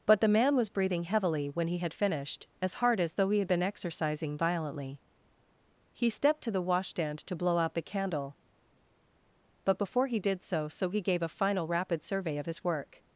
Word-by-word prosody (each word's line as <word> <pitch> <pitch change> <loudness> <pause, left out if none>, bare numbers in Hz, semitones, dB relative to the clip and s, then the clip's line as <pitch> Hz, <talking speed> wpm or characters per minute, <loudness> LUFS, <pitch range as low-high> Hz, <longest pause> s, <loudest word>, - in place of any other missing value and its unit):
But 215 -1 +7
the 220 - +6
man 235 +7 +5
was 240 -5 +2
breathing 190 -3 0
heavily 170 -6 +1
when 165 +4 -2
he 175 +1 -1
had 170 -2 -3
finished, 155 -7 -2 0.2
as 185 - 0
hard 240 -5 +3
as 165 -2 0
though 195 0 +2
he 210 0 +4
had 190 -1 -3
been 180 -2 +3
exercising 160 -5 -2
violently. 150 -4 -2 0.9
He 240 -1 +1
stepped 295 +7 +2
to 230 - -1
the 190 -3 0
washstand 175 -4 -1
to 185 - -5
blow 175 0 +2
out 165 -1 +1
the 165 - -1
candle, 160 -7 -3 1.3
but 195 -1 +2
before 250 +6 +1
he 230 -3 0
did 195 -2 -1
so 155 -4 -2
so 180 +4 -2
he 210 +3 -1
gave 180 -2 0
a 165 - 0
final 195 -1 0
rapid 170 -1 -1
survey 185 -7 -2
of 145 - -5
his 165 +1 -5
work. 160 -5 -3
180 Hz, 200 wpm, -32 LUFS, 160-200 Hz, 1.3 s, But